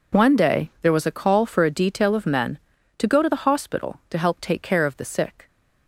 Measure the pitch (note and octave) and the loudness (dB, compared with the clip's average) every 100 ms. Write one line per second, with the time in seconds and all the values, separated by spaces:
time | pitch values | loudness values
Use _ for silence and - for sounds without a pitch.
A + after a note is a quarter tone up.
0 | _ G3+ A#3+ C#4 D#3 - D#3 _ E3 D#3 | _ 4 4 4 2 0 -4 _ 0 0
1 | D#3+ - G3 G3+ A3+ - D#3+ D3+ F#3 - | -2 -2 0 2 2 0 0 0 -4 0
2 | G3+ G#3+ E3+ C#3 - D3+ _ _ _ _ | -2 0 -2 -2 -2 -8 _ _ _ _
3 | G#3+ C#4+ D#4+ C#4+ C#4 C#4 - - - - | 0 2 2 0 0 -2 -4 -8 -8 -14
4 | _ E3+ F3 E3+ - E3+ - F3 D3 - | _ -2 -2 -4 -4 -6 -2 0 0 -4
5 | - - - _ _ _ _ _ | -8 -6 -6 _ _ _ _ _